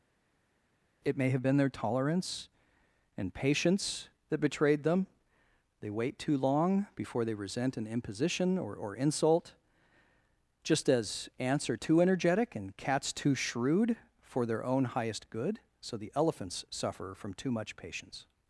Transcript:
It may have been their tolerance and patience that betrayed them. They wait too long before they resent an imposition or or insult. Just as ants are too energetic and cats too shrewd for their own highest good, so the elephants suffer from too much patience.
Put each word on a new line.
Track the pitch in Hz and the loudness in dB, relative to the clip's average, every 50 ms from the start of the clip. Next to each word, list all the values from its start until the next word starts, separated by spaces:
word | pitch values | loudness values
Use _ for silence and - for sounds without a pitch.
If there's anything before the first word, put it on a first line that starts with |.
| _ _ _ _ _ _ _ _ _ _ _ _ _ _ _ _ _ _ _ _ _ | _ _ _ _ _ _ _ _ _ _ _ _ _ _ _ _ _ _ _ _ _
It | 143 135 | -2 0
may | 139 131 131 | 2 2 2
have | 135 135 | 2 2
been | 123 131 135 | 2 4 4
their | 143 139 135 | 4 4 2
tolerance | - - - 104 113 131 135 147 165 190 - - - - - _ _ _ _ _ _ _ _ _ _ _ _ _ _ | 0 -2 -2 0 0 2 2 2 2 0 0 -2 -8 -10 -12 _ _ _ _ _ _ _ _ _ _ _ _ _ _
and | - 101 87 | -6 -6 -6
patience | - - - 135 147 - - 170 190 202 - - - - - - _ _ _ _ | -4 -2 0 0 0 2 2 2 2 2 0 -6 -8 -8 -12 -16 _ _ _ _
that | 160 143 | -2 0
betrayed | 151 147 - - 156 143 151 147 | 0 -2 2 2 4 4 4 4
them. | 139 156 170 190 190 - _ _ _ _ _ _ _ _ _ _ _ _ _ _ | 4 2 2 2 0 -2 _ _ _ _ _ _ _ _ _ _ _ _ _ _
They | - 104 | -8 -6
wait | 104 110 117 143 - - | -4 -2 -2 -2 -4 -4
too | - - 151 | -2 0 0
long | 135 131 135 139 147 165 185 196 196 202 - _ | 2 4 2 4 4 4 4 2 2 0 -2 _
before | - 110 - - 123 117 | -8 -8 -4 -2 -2 -2
they | 113 | 0
resent | 110 101 101 95 - 120 123 131 - | -2 -4 -6 -6 -4 -2 -2 -2 -2
an | 123 110 | -4 -6
imposition | 107 113 120 - - 101 104 143 175 - - 180 185 190 185 | -4 -4 -4 -4 -6 -4 -2 -2 -2 0 0 0 0 0 0
or | 127 104 101 | -2 -6 -6
or | - 113 104 98 | -8 -8 -8 -4
insult. | 107 135 156 147 - - 156 160 170 - - - _ _ _ _ _ _ _ _ _ _ _ _ _ _ _ _ _ _ _ _ _ | 0 0 0 2 4 4 4 4 4 2 -4 -20 _ _ _ _ _ _ _ _ _ _ _ _ _ _ _ _ _ _ _ _ _
Just | _ - 165 - - - | _ 0 0 2 4 4
as | 135 123 107 98 - - - - _ - | 4 4 2 -2 -8 -10 -10 -12 _ -4
ants | 131 127 135 147 - - | -2 0 0 0 0 -2
are | 123 | -4
too | 107 - - 160 165 | -4 2 4 4 6
energetic | 180 185 190 175 - 170 175 208 240 - - | 6 4 4 2 2 2 2 2 0 -2 -4
and | 110 98 95 - | -10 -10 -10 -12
cats | - - - 135 139 - - | -8 -2 -2 -2 0 -2 -4
too | - - - 147 135 | -8 0 0 0 2
shrewd | - - - - 120 120 135 156 196 233 233 233 - - _ _ _ | 2 -2 -4 -2 0 0 2 2 2 2 0 -2 -4 -6 _ _ _
for | _ - - 127 120 | _ -6 -2 -2 0
their | 113 113 110 | 0 -2 -2
own | 113 127 131 135 131 | -2 0 0 2 0
highest | 120 - 127 113 113 104 - - _ | 0 0 -2 -2 -2 -4 -6 -10 _
good, | - 110 123 185 220 - _ _ _ _ | -6 -4 -4 -4 -4 -6 _ _ _ _
so | - - - | -12 -10 -8
the | 104 107 - - | -8 -8 -4 0
elephants | 139 160 165 - - 104 90 - - - _ | 0 0 0 0 -2 -8 -8 -8 -10 -12 _
suffer | - - - 107 92 - 98 95 95 | -8 -4 -4 -4 -4 -6 -10 -10 -10
from | - - 101 | -10 -10 -12
too | 95 - - 139 | -10 -6 -4 -2
much | 120 110 107 - - | -2 -2 -4 -6 -12
patience. | - - 85 - - - - - - - _ _ _ _ | -14 -12 -10 -10 -10 -12 -12 -18 -20 -20 _ _ _ _